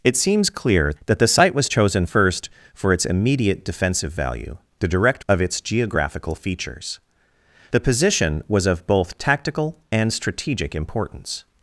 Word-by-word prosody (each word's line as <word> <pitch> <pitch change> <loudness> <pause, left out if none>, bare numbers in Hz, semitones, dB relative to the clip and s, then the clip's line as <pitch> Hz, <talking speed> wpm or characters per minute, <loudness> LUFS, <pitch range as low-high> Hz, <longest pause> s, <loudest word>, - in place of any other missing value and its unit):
It 125 0 +4
seems 200 +8 +3
clear 75 -6 +1
that 110 - +1
the 115 - +5
site 175 +9 +6
was 145 -4 +1
chosen 100 -4 +2
first 95 0 +1 0.2
for 95 - 0
its 90 -1 +2
immediate 105 +2 0
defensive 90 -5 -2
value, 65 -7 -6 0.2
the - - -1
direct 120 +10 +2
of 100 -3 +3
its 90 -1 -1
geographical 90 -9 -2
features. 90 +1 -7 0.7
The - - +2
position 130 - +2
was 100 -2 +1
of 90 -2 -1
both 95 -4 +1
tactical 155 +2 -1 0.2
and 110 0 +1
strategic 75 -7 -4
importance. 75 0 -7
100 Hz, 150 wpm, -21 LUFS, 90-125 Hz, 0.7 s, site